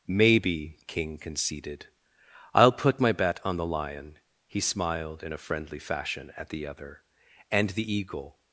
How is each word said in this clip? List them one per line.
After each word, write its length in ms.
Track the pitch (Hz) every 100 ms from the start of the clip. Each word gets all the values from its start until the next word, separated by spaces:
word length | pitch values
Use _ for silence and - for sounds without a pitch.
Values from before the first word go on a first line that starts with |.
| -
"Maybe," 720 | 95 110 113 95 82 76 78 -
King 320 | 87 80 76
conceded, 680 | 82 76 - 73 73 71 - _ _ _ _ - -
"I'll 160 | - 123
put 280 | - 143 -
my 120 | 123
bet 280 | 95 90 -
on 120 | 98 87
the 100 | 85
Lion," 500 | 78 73 73 73 78 _ _ _
he 120 | 101
smiled 640 | - 101 85 82 80 80
in 80 | 82
a 60 | 78
friendly 420 | - 78 76 76
fashion 540 | - 76 69 - 69
at 140 | - 78
the 180 | 80
other, 380 | 73 71 71 71 _ _ _ _ _
"and 200 | 104 104
the 220 | 98 110
Eagle." 460 | 104 95 78 69 _ _